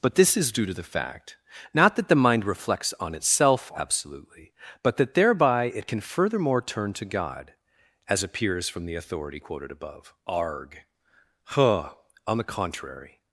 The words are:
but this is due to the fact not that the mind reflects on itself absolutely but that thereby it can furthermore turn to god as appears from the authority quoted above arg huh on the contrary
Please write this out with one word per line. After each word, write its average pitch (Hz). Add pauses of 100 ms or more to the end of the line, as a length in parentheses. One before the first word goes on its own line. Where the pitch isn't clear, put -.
but 123
this 185
is 165
due 113
to 92
the 85
fact - (360)
not 170
that 214
the 165
mind 120
reflects 98
on 82
itself 131
absolutely 71 (320)
but 123
that 131
thereby 160
it 120
can 107
furthermore 170
turn 104
to 110
god 80 (540)
as 98
appears 92
from 85
the 85
authority 76
quoted 71
above 73 (120)
arg 78 (640)
huh 107 (340)
on 110
the 117
contrary 71 (140)